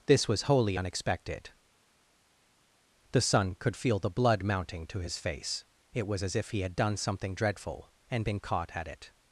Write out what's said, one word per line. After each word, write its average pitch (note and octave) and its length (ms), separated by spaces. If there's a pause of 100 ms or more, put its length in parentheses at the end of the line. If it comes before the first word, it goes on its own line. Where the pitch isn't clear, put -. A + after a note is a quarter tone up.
This C3+ 200
was G#2+ 160
wholly A2 360
unexpected. - 720 (1600)
The B2+ 80
son G2 340
could - 220
feel G#2+ 240
the G#2 100
blood A2+ 320
mounting F#2 440
to - 120
his F2 200
face. - 460 (280)
It A2 140
was G2+ 140
as F#2 140
if F2+ 160
he G#2 100
had F#2 140
done G#2 220
something G2 380
dreadful, - 560 (200)
and A2+ 140
been G2+ 160
caught E2+ 340
at E2 140
it. - 240 (180)